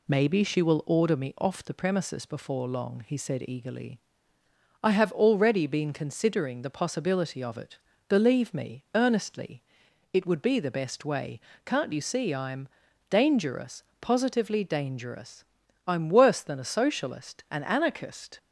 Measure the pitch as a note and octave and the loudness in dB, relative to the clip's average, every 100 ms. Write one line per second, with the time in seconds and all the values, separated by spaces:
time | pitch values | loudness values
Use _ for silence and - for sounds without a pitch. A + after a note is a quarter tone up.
0 | - C#3 C#3+ G3 G3+ - E3 D#3 - E3 | 0 2 2 2 2 2 2 2 2 2
1 | E3 D3 C3+ - F#3+ - - - F#3 G3 | 2 0 -2 -4 -4 -4 -12 -6 -2 -2
2 | - - - D3 - C3 B2 B2+ A#2+ B2 | -4 -8 -10 -12 -6 -4 -4 -6 -6 -10
3 | A2+ C#3+ - C3 B2 B2+ B2 B2 A#2+ A#2+ | -8 -8 -4 -6 -6 -10 -10 -10 -12 -14
4 | _ _ _ _ _ _ _ _ G#3+ G3+ | _ _ _ _ _ _ _ _ 2 4
5 | G#3+ - G#3+ G3+ A3 G3+ C#3+ D3+ D3+ C#3+ | 2 6 4 6 4 4 0 0 -2 -4
6 | D3+ - A3 G3+ C#3 B2 C3 - F3 - | -8 0 0 0 -4 -6 -10 -4 -4 -2
7 | D#3+ F#3 E3 C3 B2 A2 - - _ _ | -2 0 -2 -4 -8 -8 -14 -20 _ _
8 | _ G3 A3+ B3+ A#3 D3+ A#2+ B2 _ G#3 | _ 4 6 4 0 -4 -8 -12 _ 2
9 | B3 G#3+ - - - - _ _ _ _ | 4 2 -2 -10 -12 -14 _ _ _ _
10 | _ F#3+ F3 E3 A#3+ C4+ C#3+ C3+ C3 - | _ -2 0 0 2 0 0 -4 -6 -8
11 | D3 C#3 B2+ A#2+ - - - C4+ - D3+ | -4 -4 -6 -12 -20 -20 -2 -2 0 -4
12 | - B3+ A3+ C3+ C3 C3 C3+ _ _ _ | -4 -2 -2 -4 -6 -8 -12 _ _ _
13 | _ G3 D4 C4+ D3+ - - - _ _ | _ 4 6 4 0 -6 -10 -16 _ _
14 | - B3 C4 A#3+ G#3 G#3+ F#3+ D3 C#3 B2+ | 0 2 2 -2 0 -2 0 -2 -2 -6
15 | B2 A#2 B2 - _ _ _ _ - F3 | -10 -12 -16 -20 _ _ _ _ -4 -2
16 | D#3+ G#3 B3+ - - C#3 B2+ - C#4 - | 4 8 8 6 -6 -8 -4 0 0 0
17 | C3 B2+ - - _ D3+ C#3+ A#3+ D#4+ - | -8 -8 -16 -20 _ -8 -2 0 0 -4
18 | - - - - _ | -14 -14 -18 -20 _